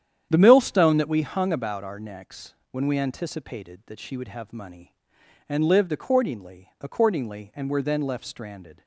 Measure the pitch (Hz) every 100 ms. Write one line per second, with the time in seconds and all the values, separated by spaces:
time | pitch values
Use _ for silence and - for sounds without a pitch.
0 | _ _ _ 160 202 262 - 202 165 156
1 | 151 156 151 190 190 156 113 101 98 101
2 | 107 95 95 - - _ _ 131 143 143
3 | 139 - 170 - - 117 90 90 _ 110
4 | - 127 117 117 110 117 95 85 85 _
5 | _ _ _ _ _ 147 156 190 180 151
6 | - 254 226 110 90 92 95 _ 127 -
7 | 226 175 117 104 101 - 139 143 139 151
8 | 139 123 - - 107 101 87 78